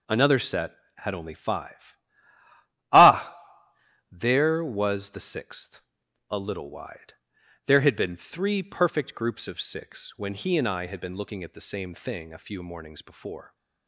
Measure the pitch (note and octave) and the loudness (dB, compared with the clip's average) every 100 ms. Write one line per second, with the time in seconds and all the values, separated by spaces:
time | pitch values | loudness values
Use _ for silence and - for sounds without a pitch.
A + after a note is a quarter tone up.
0 | - A2 C#3+ C3 - F2+ E2 _ _ - | 0 4 6 4 2 -4 -4 _ _ -10
1 | G#2+ F#2 D#2+ D#2 - F#2 C#2+ - - _ | -6 -6 -8 -6 -4 -4 -6 -20 -20 _
2 | _ _ _ _ _ - _ _ _ C#3+ | _ _ _ _ _ -20 _ _ _ 10
3 | E3+ - - - - - _ _ _ _ | 10 10 -6 -18 -20 -20 _ _ _ _
4 | _ F2+ A#2+ C3 D#3 D#3+ D#3+ G2+ G2+ G2+ | _ -4 0 2 2 0 -2 -2 0 0
5 | G2+ G2 - - - - - - _ _ | -6 -8 -6 -8 -10 -16 -16 -20 _ _
6 | _ _ _ G2+ G2 F2+ C#2+ D2+ D2 - | _ _ _ -6 -4 -8 -8 -12 -14 -18
7 | - _ _ _ _ _ - C#3 C#3 G#2+ | -20 _ _ _ _ _ 2 4 4 2
8 | F#2 F2 - D#3+ G3+ G3+ G3 - F3+ D#3+ | -2 -4 -14 -4 -2 -2 -4 0 2 2
9 | - - A#2 A2+ - E2+ - - - - | -4 -4 -4 -4 -10 -8 -8 -8 -12 -16
10 | - - G2 G2+ F#3 F3 A#2 F#2 F2+ F#2 | -16 -8 -8 -4 -2 0 0 -2 -6 -8
11 | F2+ F#2 G#2 G2+ E2+ - - G2+ F#2 E2+ | -8 -8 -8 -8 -10 -8 -8 -6 -8 -8
12 | - G2 D#2+ D#2+ - G2 F2 E2+ D#2 D#2 | -8 -8 -10 -16 -10 -10 -8 -10 -12 -16
13 | - - G#2 D#2 - _ _ _ | -18 -14 -12 -12 -16 _ _ _